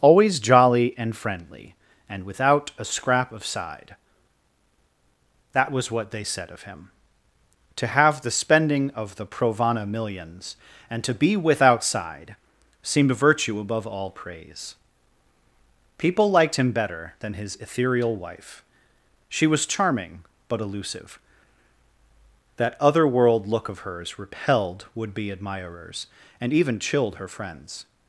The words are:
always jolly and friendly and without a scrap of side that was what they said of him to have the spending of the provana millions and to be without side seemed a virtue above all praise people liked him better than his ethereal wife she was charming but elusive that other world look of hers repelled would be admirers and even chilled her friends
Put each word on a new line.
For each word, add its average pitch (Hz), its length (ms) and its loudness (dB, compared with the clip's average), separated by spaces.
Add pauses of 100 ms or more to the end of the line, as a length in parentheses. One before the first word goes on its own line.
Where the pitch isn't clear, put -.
always 175 380 8
jolly 120 580 6
and 113 180 -4
friendly 85 600 -12 (340)
and 98 160 -10
without 139 540 2
a 110 60 -8
scrap 127 460 -2
of 107 140 -16
side 82 500 -10 (1600)
that 131 180 2
was 131 200 -4
what 110 180 -4
they 107 140 -10
said 87 260 -8
of 87 140 -18
him 92 260 -18 (880)
to 120 120 -4
have 143 360 2
the 120 80 -4
spending 147 600 2
of 104 260 -10
the 107 100 -10
provana 117 600 0
millions 95 680 -8 (340)
and 117 140 -6
to 127 100 -4
be 185 240 2
without 135 460 4
side 82 520 -6 (460)
seemed 139 300 2
a 123 40 2
virtue 139 440 2
above 107 260 -4
all 98 240 -8
praise 80 680 -16 (1200)
people 202 320 2
liked 160 240 4
him 127 180 2
better 92 480 -6
than 104 140 -8
his 101 220 -10
ethereal 120 600 -2
wife 90 480 -16 (640)
she - 180 0
was 156 200 2
charming 95 580 -2 (240)
but 110 140 -2
elusive - 580 -10 (1400)
that - 240 -2
other 147 260 4
world 120 420 4
look 110 200 -2
of 98 120 -10
hers 87 380 -12
repelled 98 760 -2
would 110 200 -8
be 104 160 -6
admirers 92 760 -12 (340)
and 123 140 -2
even 139 260 2
chilled 120 360 -2
her 95 120 -12
friends 80 560 -14 (240)